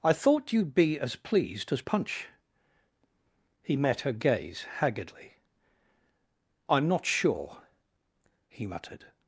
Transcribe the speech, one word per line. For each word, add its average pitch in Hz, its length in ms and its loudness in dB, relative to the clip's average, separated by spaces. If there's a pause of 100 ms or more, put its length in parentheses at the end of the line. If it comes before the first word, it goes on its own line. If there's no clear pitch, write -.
"I 160 100 6
thought - 380 2
you'd 202 220 0
be 156 260 4
as 127 160 -4
pleased 107 560 -2
as 135 100 -2
Punch." - 500 -4 (1300)
He 147 140 0
met 139 240 2
her 135 120 -2
gaze 107 500 -2
haggardly. - 720 -6 (1300)
"I'm 147 180 4
not 175 180 0
sure," - 580 -2 (840)
he - 160 -10
muttered. - 420 -12 (220)